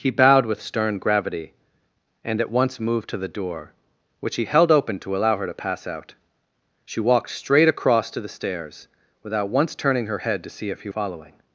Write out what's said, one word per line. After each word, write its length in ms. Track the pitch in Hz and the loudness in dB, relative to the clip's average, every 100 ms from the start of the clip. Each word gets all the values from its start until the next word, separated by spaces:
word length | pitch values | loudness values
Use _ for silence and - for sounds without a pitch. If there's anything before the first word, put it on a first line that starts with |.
He 80 | 135 | 0
bowed 380 | 113 131 135 117 | 4 6 6 4
with 160 | 104 | -6
stern 340 | - 113 110 101 | -4 -2 -2 0
gravity, 560 | 104 104 92 85 78 _ _ _ _ _ _ _ | 2 2 0 -6 -8 _ _ _ _ _ _ _
and 180 | - 110 | -6 -2
at 80 | 113 | 0
once 300 | 117 131 - | 0 0 -2
moved 280 | 113 117 - | -2 -2 -4
to 80 | 98 | -6
the 100 | 92 | -6
door, 480 | 104 92 82 76 _ _ _ _ _ | -6 -6 -6 -12 _ _ _ _ _
which 180 | 117 - | -6 -4
he 80 | |
held 260 | 110 151 165 | 2 4 6
open 260 | 151 - 98 | 4 2 -6
to 180 | 95 | -4
allow 220 | 95 110 101 | 0 0 0
her 80 | |
to 80 | 92 | -4
pass 320 | - 98 90 | -6 -6 -6
out. 300 | 92 80 - _ _ _ _ _ _ _ | -8 -10 -12 _ _ _ _ _ _ _
She 140 | - - | -8 -2
walked 300 | 107 120 - | 2 2 0
straight 380 | - - 143 160 | -14 2 4 4
across 420 | - 135 117 110 | 4 2 2 2
to 120 | 127 | -8
the 140 | 104 | -10
stairs, 520 | - 101 90 78 - - _ _ _ | -8 -6 -6 -8 -14 -20 _ _ _
without 280 | 107 107 101 | -6 -4 0
once 260 | 123 165 | 0 0
turning 320 | - 143 127 107 | 0 0 0 -2
her 180 | 101 | -4
head 180 | 117 98 | -2 -4
to 60 | 85 | -6
see 220 | - 104 | -8 -8
if 100 | 92 | -6
he 80 | 104 | -6
following. 480 | 107 101 85 78 _ _ | -4 -6 -6 -14 _ _